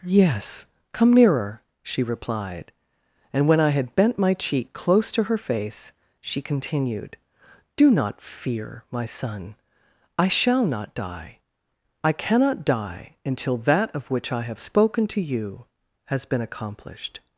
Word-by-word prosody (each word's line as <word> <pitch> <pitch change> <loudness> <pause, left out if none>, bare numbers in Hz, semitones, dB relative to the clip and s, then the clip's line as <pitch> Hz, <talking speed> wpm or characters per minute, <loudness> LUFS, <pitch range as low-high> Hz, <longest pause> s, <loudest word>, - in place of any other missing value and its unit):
"Yes, 180 - +2 0.3
come 235 +1 +6
nearer," 130 - +5 0.2
she - - -3
replied; 110 - -5 0.6
and 140 +2 +2
when 160 0 +6
I 155 -1 +5
had 140 -4 -1
bent 215 +3 +3
my 190 -1 +3
cheek 140 -9 -3
close 200 +5 +2
to 225 - +1
her 225 +1 0
face, 110 - -5 0.3
she 140 - -4
continued: 135 -6 -4 0.6
"Do 290 -1 +8
not 105 - +1
fear, 120 -1 -8
my 120 -2 -4
son; 105 -4 -8 0.6
I 175 +2 +3
shall 245 +5 +4
not 105 - -4
die. 90 -7 -9 0.6
I 155 0 +3
cannot 240 - +1
die 105 -11 -3
until 130 -1 -1
that 145 - +2
of 135 -6 -7
which 125 -2 -3
I 120 -1 -2
have 115 -3 -8
spoken 220 +1 +2
to 210 - -2
you 120 - -6 0.4
has 135 -1 -4
been 130 -3 -2
accomplished." 105 -2 -10
135 Hz, 145 wpm, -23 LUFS, 115-190 Hz, 0.6 s, Do